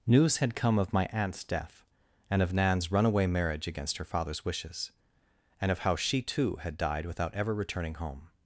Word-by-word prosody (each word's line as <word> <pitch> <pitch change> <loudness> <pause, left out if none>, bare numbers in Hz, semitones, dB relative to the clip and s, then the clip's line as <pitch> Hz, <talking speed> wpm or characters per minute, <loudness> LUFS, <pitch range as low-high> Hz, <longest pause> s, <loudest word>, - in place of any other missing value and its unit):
News 140 +6 +8
had 125 -5 0
come 115 -4 +3
of 95 +3 -1
my 95 -2 +3
aunt's 105 -5 -2
death, - - -6 0.4
and 100 -1 +2
of 90 0 +1
Nan's 95 -2 +2
runaway 100 -1 +4
marriage 85 -4 -1
against - - -2
her - - -7
father's 80 -3 -3
wishes, - - -4 0.7
and 95 -1 +2
of 90 - 0
how 95 -3 +2
she 130 - +1
too - - 0
had - - -8
died 75 +2 -2
without 85 -1 -4
ever 105 +2 0
returning 90 -6 -4
home. 80 0 -10
95 Hz, 190 wpm, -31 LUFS, 85-105 Hz, 0.7 s, News